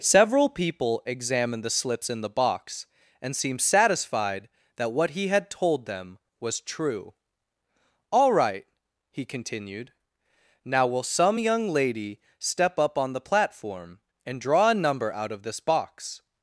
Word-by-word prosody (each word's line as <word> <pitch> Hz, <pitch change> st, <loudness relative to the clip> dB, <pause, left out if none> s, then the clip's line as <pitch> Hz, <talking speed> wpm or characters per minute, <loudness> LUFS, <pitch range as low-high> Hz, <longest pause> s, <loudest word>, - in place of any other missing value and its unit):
Several 250 Hz, +9 st, +7 dB
people 165 Hz, -, -2 dB
examined 120 Hz, -2 st, -2 dB
the 115 Hz, -, -4 dB
slips 120 Hz, 0 st, -1 dB
in 120 Hz, -2 st, -5 dB
the 105 Hz, -, -5 dB
box 105 Hz, -, -2 dB, 0.3 s
and 130 Hz, +2 st, -6 dB
seemed 130 Hz, -2 st, -2 dB
satisfied 115 Hz, -, +3 dB, 0.3 s
that 120 Hz, -2 st, -2 dB
what 160 Hz, +8 st, 0 dB
he 195 Hz, +1 st, -3 dB
had 200 Hz, +1 st, +1 dB
told 160 Hz, -9 st, -1 dB
them 95 Hz, -2 st, -10 dB, 0.2 s
was 115 Hz, -1 st, -3 dB
true. -, -, -6 dB, 1.0 s
"All -, -, +6 dB
right," -, -, +1 dB, 0.5 s
he 135 Hz, -, -8 dB
continued. 115 Hz, -2 st, -9 dB, 0.7 s
"Now 130 Hz, 0 st, +3 dB
will 125 Hz, +1 st, -2 dB
some 180 Hz, -, +3 dB
young 225 Hz, -2 st, +1 dB
lady 120 Hz, -, -2 dB, 0.2 s
step 180 Hz, -1 st, 0 dB
up 150 Hz, -1 st, +1 dB
on 130 Hz, -1 st, -1 dB
the 130 Hz, -, -6 dB
platform 100 Hz, -, -2 dB, 0.3 s
and 125 Hz, +1 st, -9 dB
draw 150 Hz, -, +5 dB
a 230 Hz, -, +5 dB
number 140 Hz, -, -1 dB
out 110 Hz, +1 st, -6 dB
of 100 Hz, -2 st, -12 dB
this 110 Hz, -1 st, -7 dB
box?" 160 Hz, 0 st, -3 dB
130 Hz, 150 wpm, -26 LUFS, 115-175 Hz, 1.0 s, Several